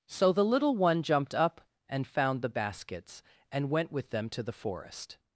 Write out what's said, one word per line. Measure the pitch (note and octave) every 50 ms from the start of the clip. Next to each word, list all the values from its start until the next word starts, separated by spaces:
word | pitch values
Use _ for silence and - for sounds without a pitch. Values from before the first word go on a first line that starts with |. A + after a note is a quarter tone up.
| _
So | _ - - G3 F#3 F3+
the | G3 G3+
little | G#3+ A#3+ C4+ C#4+ D4 C4
one | G3+ F#3 E3+ E3 E3+ D3+
jumped | - D3+ C#3+ C#3 - -
up, | A#2 D#3+ E3+ _ - - _ _ _ _
and | - C3 C3+ C3
found | - - D3 C3+ C3+ C3 B2+
the | B2 A#2+
baskets, | A2 A#2+ G#2+ G#2 G2 - - - F#2 E2+ - - - - _ _ _ _ _ _
and | - C#3 C#3+ C3+
went | D3 D#3+ E3 -
with | - C#3 A#2+ _
them | - A2 G#2+ A2+
to | - -
the | A2+ A2 -
forest. | - - G#2+ F#2 E2 - - - - - - - _ _ _ _